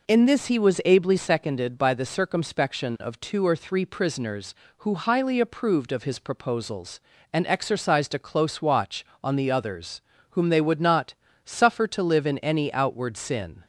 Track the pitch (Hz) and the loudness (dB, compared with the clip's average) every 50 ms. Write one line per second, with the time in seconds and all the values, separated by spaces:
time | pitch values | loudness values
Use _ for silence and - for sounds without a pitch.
0 | _ - 214 233 240 254 285 262 - - 247 233 208 196 180 - - 180 185 190 | _ 4 6 6 6 6 4 2 2 0 0 4 4 4 4 4 4 6 6 6
1 | 170 185 190 180 - - 165 156 - 156 139 123 123 127 123 123 135 131 131 120 | 6 4 0 0 2 0 0 0 0 -2 -2 -2 -2 -4 -2 0 2 2 2 0
2 | 131 - - - 190 - - 170 156 - - - 143 131 - - 143 123 117 - | -4 -6 -2 -4 -2 -2 -2 -4 -4 -4 -2 -2 -2 -2 -2 -6 -6 -6 -6 -6
3 | - 120 117 _ - - - 202 190 175 165 156 - - 190 190 185 - - - | -8 -10 -10 _ -10 -6 -2 0 2 2 0 0 -2 -4 -2 -2 -2 -4 -4 -2
4 | 196 165 - 139 123 110 104 101 98 - - _ - - _ _ - 208 202 160 | -2 -2 -2 -4 -6 -6 -6 -8 -10 -14 -18 _ -20 -20 _ _ -4 -4 -4 -2
5 | - 226 240 262 269 262 254 240 233 233 - - - 226 190 151 123 - 131 120 | 0 0 0 0 0 0 0 0 0 -2 -4 -4 0 0 0 0 0 -2 -6 -4
6 | - 143 123 - _ - - _ - 135 120 117 110 - 110 95 87 - - - | -4 -6 -6 -6 _ -10 -10 _ -4 -4 -4 -4 -4 -6 -10 -10 -10 -14 -18 -20
7 | _ _ _ _ _ _ - 165 170 - 180 - - - 214 - - 190 160 147 | _ _ _ _ _ _ -2 -2 0 0 -2 -2 -2 -4 -4 -2 2 2 2 2
8 | 143 - - 135 - - - 156 160 147 - - 160 151 139 117 101 - - - | 2 -2 -6 -8 -8 -4 -2 0 0 0 -2 -2 0 2 2 2 0 -2 -10 -14
9 | - _ _ _ - 131 139 139 135 131 131 131 - 110 95 85 85 - - - | -14 _ _ _ -4 -2 -2 0 0 0 0 -2 -2 -4 -10 -10 -12 -14 -16 -18
10 | _ _ _ _ _ _ _ 180 170 170 165 160 151 156 165 147 170 170 170 151 | _ _ _ _ _ _ _ 0 0 2 2 2 2 2 0 2 2 2 2 2
11 | 110 - - _ _ _ _ _ _ - - - 240 233 - - 220 208 - - | 0 -4 -16 _ _ _ _ _ _ -14 0 2 2 4 4 2 -4 -2 0 -2
12 | 185 170 160 156 139 151 143 - - 151 160 156 147 143 - 131 139 131 - 117 | 0 2 2 2 2 0 -2 -2 -2 -2 0 0 -2 -2 0 0 0 0 -2 -4
13 | 127 123 107 - - - 139 110 95 82 73 - 85 | -6 -6 -6 -8 -8 -6 -6 -6 -6 -8 -12 -16 -20